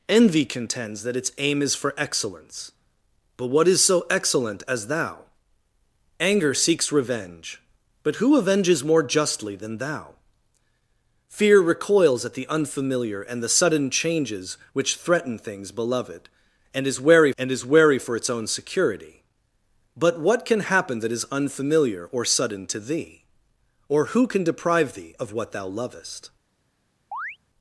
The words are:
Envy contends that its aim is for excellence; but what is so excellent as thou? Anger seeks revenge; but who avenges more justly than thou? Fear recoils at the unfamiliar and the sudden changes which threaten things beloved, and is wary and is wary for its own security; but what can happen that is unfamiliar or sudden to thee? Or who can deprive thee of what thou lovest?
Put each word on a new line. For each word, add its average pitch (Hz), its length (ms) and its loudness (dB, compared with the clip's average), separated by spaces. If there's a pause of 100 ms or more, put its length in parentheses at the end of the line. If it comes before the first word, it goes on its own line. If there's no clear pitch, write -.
Envy 180 360 6
contends 110 580 -8
that 120 120 -4
its 127 220 -6
aim 143 240 0
is 139 140 0
for 139 220 -4
excellence; 95 720 -8 (680)
but 127 100 -6
what 151 200 4
is 185 180 4
so 175 240 2
excellent 135 580 -2
as 120 200 -4
thou? 117 380 -6 (960)
Anger 175 340 2
seeks - 380 0
revenge; 110 720 -4 (400)
but 147 140 -2
who 277 220 4
avenges 180 460 2
more 156 200 4
justly 127 520 -2
than 107 220 -10
thou? 117 380 -10 (1120)
Fear 208 320 6
recoils 165 640 2
at 117 80 -8
the 131 140 -8
unfamiliar 135 760 -2
and 120 200 -8
the 113 80 -4
sudden 156 400 2
changes 123 680 -4 (140)
which - 240 -4
threaten 165 420 -2
things 98 320 -12
beloved, 113 600 -6 (440)
and 135 140 -4
is 127 120 -4
wary 156 380 8
and 131 140 -4
is 120 120 -6
wary 151 340 6
for 117 180 -4
its - 140 -4
own 113 180 -4
security; 95 720 -4 (760)
but 170 240 2
what 196 260 0
can 220 160 2
happen 180 380 0
that 113 120 -4
is 117 180 -6
unfamiliar 139 800 -2
or 120 140 -4
sudden 104 400 -2
to 113 140 -8
thee? 107 420 -8 (680)
Or 147 180 2
who 247 200 2
can 196 180 -2
deprive 165 500 0
thee 82 260 -18
of 110 120 -8
what 107 200 -6
thou 98 160 -8
lovest? 101 640 -10 (1300)